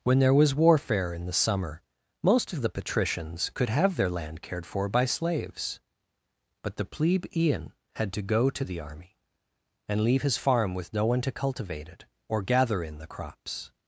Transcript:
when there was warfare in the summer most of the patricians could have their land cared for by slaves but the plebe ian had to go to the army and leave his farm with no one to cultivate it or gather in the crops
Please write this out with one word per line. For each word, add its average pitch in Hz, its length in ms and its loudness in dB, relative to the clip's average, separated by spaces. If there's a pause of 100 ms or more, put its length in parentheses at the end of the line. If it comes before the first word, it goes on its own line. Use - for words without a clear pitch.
when 131 140 4
there 135 160 6
was 143 220 6
warfare 135 580 4
in 87 120 -6
the 90 80 -4
summer 90 500 0 (400)
most 220 300 2
of 139 100 -4
the 113 60 0
patricians - 840 -2
could 120 160 -2
have 165 260 2
their 104 140 2
land 82 320 -6
cared 87 240 -8
for 98 240 -2
by 123 160 2
slaves 151 760 -4 (840)
but 104 140 -6
the 101 80 -2
plebe 170 400 0 (100)
ian 120 380 0 (220)
had 104 180 -2
to 104 100 -4
go 110 260 2
to 110 160 -4
the 90 140 -6
army 76 360 -12 (720)
and 107 140 0
leave 123 220 2
his 139 160 0
farm 117 360 2
with 92 200 -6
no 107 120 0
one 123 180 2
to 135 100 -2
cultivate 85 560 -6
it - 160 -20 (240)
or 107 140 -2
gather 113 400 2
in 78 160 -8
the 78 80 -10
crops - 680 -12 (140)